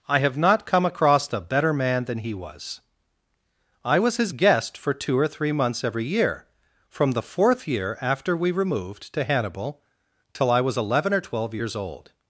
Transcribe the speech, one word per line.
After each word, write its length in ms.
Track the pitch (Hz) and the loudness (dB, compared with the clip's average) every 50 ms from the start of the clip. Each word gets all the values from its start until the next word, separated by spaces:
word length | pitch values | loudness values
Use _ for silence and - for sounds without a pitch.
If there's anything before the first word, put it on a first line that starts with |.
| _ | _
I 120 | - 139 139 | 0 0 2
have 180 | 139 139 127 | 2 0 0
not 280 | 143 160 185 208 220 - | 2 2 4 2 2 0
come 200 | - - 180 180 | 2 2 2 2
across 460 | 175 - - 160 143 147 143 - - | 2 0 2 4 4 6 4 2 -2
a 100 | - 104 | -6 -6
better 320 | 87 - 131 139 151 160 151 | -4 -2 0 0 2 2 0
man 320 | 139 131 127 127 127 123 | 0 0 0 0 -2 -2
than 140 | 120 120 113 | -4 -6 -6
he 140 | 107 117 107 | -4 -6 -6
was. 480 | 95 87 80 80 78 - - - - _ _ _ _ _ _ _ _ _ _ _ _ _ _ _ _ _ _ _ _ _ | -6 -8 -12 -14 -14 -14 -14 -14 -14 _ _ _ _ _ _ _ _ _ _ _ _ _ _ _ _ _ _ _ _ _
I 160 | 120 139 170 | 0 2 2
was 180 | 220 240 226 | 2 2 2
his 140 | - 233 190 | 0 -2 -2
guest 480 | 151 117 175 202 160 113 - - - | 0 2 4 4 4 4 0 -4 -12
for 160 | - - 147 139 | -4 -4 -4 -2
two 240 | 139 - - 131 | -2 -2 0 0
or 100 | 127 151 | 2 0
three 260 | 151 - - 156 151 151 | 0 -2 -4 -4 -2 0
months 320 | 151 131 120 113 - - | 0 0 0 -2 -2 -4
every 200 | 120 110 117 113 | -4 -2 -2 -4
year, 420 | 135 180 233 202 107 76 - _ _ _ _ _ _ _ _ _ _ | -2 0 0 0 0 -2 -6 _ _ _ _ _ _ _ _ _ _
from 240 | - - 151 135 | -2 0 0 2
the 100 | 120 117 | 2 0
fourth 460 | - - - - 196 240 247 254 - 160 | -4 -4 0 2 4 4 4 2 -2 -4
year 300 | 131 101 95 95 113 - | -2 -2 -2 -4 -4 -4
after 360 | 135 127 139 - - 185 175 | -2 -2 -2 -2 0 -2 -2
we 160 | 165 175 180 | 0 0 -2
removed 600 | 175 185 196 190 147 104 90 92 104 - - - - | 0 0 -2 0 -2 -2 -4 -6 -12 -14 -16 -8 -6
to 100 | 156 131 | -4 -2
Hannibal 580 | - 143 127 110 98 90 95 104 139 147 _ _ _ _ _ _ _ _ _ _ _ | 0 0 0 0 -2 -6 -6 -8 -8 -8 _ _ _ _ _ _ _ _ _ _ _
till 180 | _ - 135 123 | _ 0 2 4
I 100 | 120 123 | 4 4
was 180 | 127 131 110 123 | 2 2 0 -2
eleven 340 | 113 101 117 143 156 196 | 0 2 0 2 2 2
or 80 | 202 190 | -2 -2
twelve 340 | 165 - - 113 98 101 110 | -2 -4 -4 -4 -4 -4 -4
years 220 | 110 117 110 - | -6 -6 -4 -4
old. 360 | 113 98 87 73 62 - - _ _ _ | -6 -6 -6 -8 -12 -18 -20 _ _ _